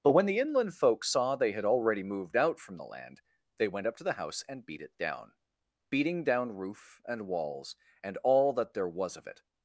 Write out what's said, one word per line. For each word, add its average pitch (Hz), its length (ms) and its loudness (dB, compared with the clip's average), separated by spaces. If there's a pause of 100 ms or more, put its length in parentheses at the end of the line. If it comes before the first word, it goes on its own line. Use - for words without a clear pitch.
But 143 100 8
when 185 120 6
the 202 140 0
inland 262 340 0
folk - 320 4
saw 131 320 0
they 123 160 2
had 104 140 -4
already 110 380 2
moved 98 340 -4
out 131 220 2
from 92 180 -14
the 78 80 -14
land, 62 380 -16 (360)
they 107 100 2
went 98 200 -2
up 113 100 -2
to 165 60 -16
the 175 100 -2
house 80 340 -6
and 135 180 -12
beat 76 160 -12
it - 160 -16
down, 64 360 -6 (560)
beating 156 340 0
down 123 340 0
roof - 480 -12
and 110 220 -6
walls 76 480 -4 (280)
and 98 140 -6
all 135 360 4
that 117 200 -2
there 92 160 -2
was 87 260 -4
of 78 100 -18
it. - 160 -16 (220)